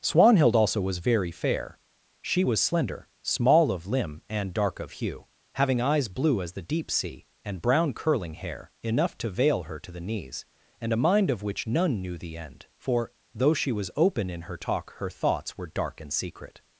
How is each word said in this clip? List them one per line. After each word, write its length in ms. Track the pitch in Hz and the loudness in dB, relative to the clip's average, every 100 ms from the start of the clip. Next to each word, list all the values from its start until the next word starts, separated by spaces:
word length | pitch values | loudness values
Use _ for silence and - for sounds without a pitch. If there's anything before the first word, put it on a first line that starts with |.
Swanhild 520 | - 156 214 208 139 | 4 6 8 8 6
also 260 | 110 107 110 | 6 4 2
was 160 | 95 87 | 0 0
very 320 | 120 113 90 | 2 2 0
fair; 480 | - 139 82 57 - _ _ _ _ | -2 -2 -2 -4 -14 _ _ _ _
she 200 | - 180 | -4 0
was 200 | 180 110 | 2 0
slender, 480 | - 170 113 76 - _ | 0 0 0 -4 -12 _
small 480 | - - 120 156 143 | -6 0 4 6 4
of 160 | 90 | 0
limb, 380 | 87 127 85 76 _ | -2 -2 -2 -6 _
and 240 | 107 98 | -4 -2
dark 260 | 98 101 - | 0 0 -2
of 140 | 76 | -12
hue, 340 | - 110 67 - _ _ | -6 -6 -6 -14 _ _
having 260 | - 135 123 | -2 0 2
eyes 260 | 127 151 117 | 2 0 -2
blue 340 | 92 156 107 | -2 0 0
as 120 | 85 | -2
the 100 | 98 | -8
deep 260 | 82 165 - | -4 -4 -2
sea, 380 | - 90 76 _ _ | -6 -6 -10 _ _
and 180 | 104 95 | -8 -2
brown 320 | 117 143 165 | 2 2 2
curling 420 | - - 131 85 | 0 0 0 -2
hair, 360 | 80 90 64 - _ | -6 -8 -8 -14 _
enough 360 | 113 117 160 - | -2 0 0 -2
to 120 | 107 | -6
veil 340 | 95 143 110 | 2 2 2
her 140 | 80 78 | -4 -10
to 100 | - | -10
the 160 | 85 90 | -8 -6
knees, 380 | 110 67 - - _ _ _ | -6 -6 -14 -16 _ _ _
and 140 | 113 | -2
a 100 | 113 | 2
mind 260 | 156 208 180 | 2 4 2
of 140 | 110 | 0
which 240 | 104 98 113 | -2 -4 -2
none 340 | 139 180 107 | 0 2 0
knew 160 | 92 87 | -2 -6
the 200 | 87 80 | -8 -10
end, 300 | 80 - - _ | -10 -14 -20 _
for, 380 | - 120 117 _ _ | -2 0 -2 _ _
though 200 | 104 135 | 0 2
she 180 | 160 143 | 2 0
was 180 | 107 95 - | -2 -2 0
open 320 | 185 - 92 | 0 2 -4
in 140 | 87 | -6
her 160 | 87 87 | -8 -8
talk, 340 | - 95 - - | -4 -4 -4 -8
her 120 | 95 | -8
thoughts 460 | - 151 80 - - | -2 0 0 -4 -10
were 100 | 85 | -6
dark 360 | - 80 - | -4 -4 -6
and 100 | 78 | -8
secret. 480 | - 90 - 73 - _ | -6 -6 -10 -16 -16 _